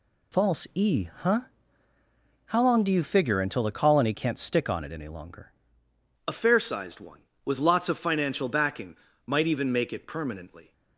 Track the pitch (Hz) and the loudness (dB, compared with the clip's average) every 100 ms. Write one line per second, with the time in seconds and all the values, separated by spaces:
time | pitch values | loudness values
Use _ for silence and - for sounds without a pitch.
0 | _ _ _ - 208 160 - 185 214 135 | _ _ _ 0 2 0 -2 0 2 2
1 | 85 - 180 226 - _ _ _ _ _ | -2 -4 0 0 -2 _ _ _ _ _
2 | _ _ _ _ _ 226 254 233 196 185 | _ _ _ _ _ 2 4 4 4 2
3 | 147 202 143 98 95 131 107 - 151 151 | 2 0 2 0 0 0 -2 2 4 6
4 | 113 104 123 113 - 170 - 85 71 80 | 4 0 -4 -2 0 0 0 -4 -4 -10
5 | 76 80 82 - - _ _ _ _ _ | -10 -12 -14 -16 -20 _ _ _ _ _
6 | _ _ - - 226 233 - 107 92 - | _ _ -10 0 4 4 2 -4 -8 -12
7 | 87 76 _ _ - 131 156 175 - 151 | -16 -20 _ _ -6 2 2 2 0 -2
8 | 175 156 143 131 131 151 147 - 90 - | -2 -2 -2 -4 -2 0 -2 -4 -16 -18
9 | _ _ - 143 160 139 135 123 120 110 | _ _ -2 0 0 0 0 0 -2 -6
10 | - 156 143 98 90 82 80 _ _ | -8 -8 -6 -8 -14 -20 -20 _ _